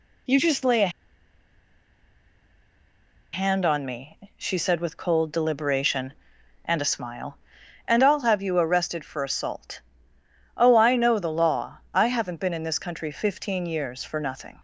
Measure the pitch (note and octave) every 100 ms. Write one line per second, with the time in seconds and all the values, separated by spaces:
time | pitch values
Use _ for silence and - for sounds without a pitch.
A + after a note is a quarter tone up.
0 | _ _ - C4+ E4 C#4 B3+ A#3 F#3+ -
1 | _ _ _ _ _ _ _ _ _ _
2 | _ _ _ _ _ _ _ _ _ _
3 | _ _ _ F3+ F#3+ F#3+ F3 D3 C3+ B2
4 | D3+ - - _ - F3+ - E3+ E3+ -
5 | - E3 D#3+ D#3+ D#3 D3 D3 C3+ C#3 C3+
6 | C3 - _ _ _ _ - E3+ C#3+ -
7 | B2 A#2+ C3 - _ - - - - A#3
8 | C4+ D4 B3 G#3 G3 F3+ E3 F3 F3 E3+
9 | - D#3 C#3 - C3+ - - - _ _
10 | _ _ _ _ _ - B3 A#3 A3+ B3+
11 | A#3+ A3 E3+ D#3 E3 C3 B2 C#3+ - -
12 | A#3 B3 F#3 E3 F#3 E3 D#3+ - F3+ E3
13 | D#3 - G#3 - - F#3 F3 D#3+ C3+ B2+
14 | - D#3 D3 C3 F#2+ -